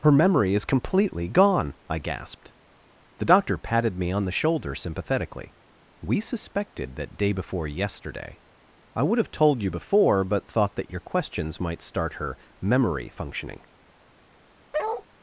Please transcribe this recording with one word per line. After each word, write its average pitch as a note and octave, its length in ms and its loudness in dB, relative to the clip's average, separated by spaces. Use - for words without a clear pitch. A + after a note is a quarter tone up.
"Her D3+ 100 6
memory C#3 440 6
is G#2+ 100 2
completely C#3 600 0
gone!" C3+ 480 4
I D#2+ 120 -2
gasped. - 540 -8
The G#2 60 -2
doctor F3 300 4
patted A2+ 440 0
me F2+ 120 0
on G2+ 140 0
the F#2 60 -2
shoulder A#2+ 420 -2
sympathetically. F2 800 -6
"We G#2 180 0
suspected G3 760 -4
that - 220 -8
day G#2 160 2
before F2+ 360 -4
yesterday. - 720 -8
I A2+ 60 0
would F#3+ 160 2
have - 140 -2
told D3 300 4
you G2 80 0
before, G2+ 560 2
but F#2+ 220 -2
thought G#2 300 0
that - 160 -6
your F2+ 80 -8
questions - 600 -4
might E2+ 220 -4
start E2 320 -4
her C#2 240 -8
memory F#2 480 0
functioning." C2+ 520 -10